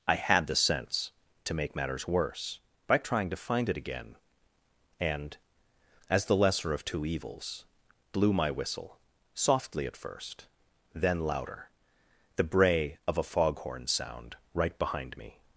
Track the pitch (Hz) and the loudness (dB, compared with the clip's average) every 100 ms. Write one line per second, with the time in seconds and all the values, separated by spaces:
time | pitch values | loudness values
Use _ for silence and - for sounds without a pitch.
0 | - 82 - 92 76 67 - 71 58 - | 2 0 4 4 4 0 2 0 -2 -6
1 | - _ _ _ - 80 73 - 67 67 | -8 _ _ _ -6 -4 -4 -4 -4 -4
2 | - 90 71 - - - _ _ - 143 | 0 0 0 -4 -12 -12 _ _ 0 0
3 | - 117 92 92 - 120 113 73 - 64 | 2 -2 0 -6 -2 0 0 -2 -6 -8
4 | 55 - _ _ _ _ _ _ _ _ | -10 -20 _ _ _ _ _ _ _ _
5 | 85 73 73 - _ _ _ _ _ _ | -2 -2 -6 -12 _ _ _ _ _ _
6 | _ 95 - 98 98 - 82 73 - 80 | _ 0 4 4 4 2 -2 -4 -4 -4
7 | 76 78 65 - - - - _ _ _ | -2 -4 -6 -12 -12 -14 -16 _ _ _
8 | _ 98 104 95 76 65 65 - - - | _ 2 4 4 2 -2 -4 -6 -12 -18
9 | _ _ _ - - 131 - 78 65 - | _ _ _ -2 2 2 2 -4 -4 -6
10 | - 50 - - - _ _ _ _ 82 | -12 -10 -14 -16 -20 _ _ _ _ 0
11 | 90 87 78 69 62 - - _ _ _ | 2 2 0 -2 -4 -10 -16 _ _ _
12 | _ _ _ - 82 92 92 82 76 76 | _ _ _ -2 2 6 6 6 0 -4
13 | - 80 78 92 80 76 65 64 62 - | -2 -2 0 2 2 2 -8 -8 -4 -4
14 | 60 58 57 - _ 85 82 - 78 73 | -4 -10 -14 -18 _ -2 -2 0 -2 -2
15 | 65 - 55 - _ | -6 -12 -16 -18 _